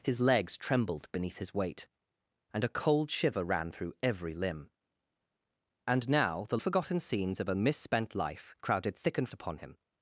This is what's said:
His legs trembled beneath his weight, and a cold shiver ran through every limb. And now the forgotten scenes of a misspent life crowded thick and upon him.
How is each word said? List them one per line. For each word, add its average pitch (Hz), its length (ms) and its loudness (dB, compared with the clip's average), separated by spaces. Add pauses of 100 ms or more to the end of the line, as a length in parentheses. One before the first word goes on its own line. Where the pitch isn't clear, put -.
His 123 160 0
legs 123 380 4
trembled 113 540 0
beneath 90 260 -2
his - 160 -6
weight, 92 340 -2 (640)
and 107 100 0
a 120 120 -2
cold 151 360 2
shiver 110 320 2
ran 85 280 0
through 87 300 -6
every 90 320 -2
limb. 82 360 -4 (1160)
And 123 220 2
now 104 400 2
the 117 80 2
forgotten 180 420 0
scenes 95 400 0
of 95 80 -2
a 95 80 0
misspent 113 600 0
life 80 460 -4
crowded 98 340 0
thick - 220 -2
and 131 140 0
upon 80 260 -8
him. 71 220 -16 (240)